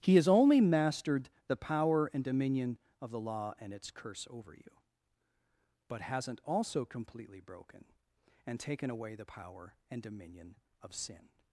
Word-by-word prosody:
He 185 Hz, -, +6 dB
has 180 Hz, -1 st, +8 dB
only 265 Hz, +9 st, +9 dB
mastered 155 Hz, -, +2 dB, 0.2 s
the 130 Hz, -, 0 dB
power 155 Hz, +2 st, +1 dB
and 140 Hz, -3 st, -5 dB
dominion 130 Hz, -2 st, -1 dB, 0.2 s
of 130 Hz, -3 st, -11 dB
the 120 Hz, -, -7 dB
law 110 Hz, -1 st, -7 dB
and 105 Hz, -3 st, -13 dB
its 100 Hz, -1 st, -12 dB
curse -, -, -12 dB
over 115 Hz, -3 st, -16 dB
you, -, -, -25 dB, 1.1 s
but -, -, -10 dB
hasn't 130 Hz, -1 st, -6 dB
also 195 Hz, -, -2 dB
completely 115 Hz, -4 st, -14 dB
broken -, -, -20 dB, 0.6 s
and 120 Hz, -1 st, -8 dB
taken 145 Hz, -2 st, -6 dB
away 115 Hz, -2 st, -9 dB
the 110 Hz, 0 st, -15 dB
power 90 Hz, -2 st, -17 dB, 0.2 s
and 120 Hz, -2 st, -9 dB
dominion 90 Hz, -6 st, -16 dB, 0.3 s
of -, -, -17 dB
sin. -, -, -9 dB
125 Hz, 155 wpm, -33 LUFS, 110-150 Hz, 1.1 s, only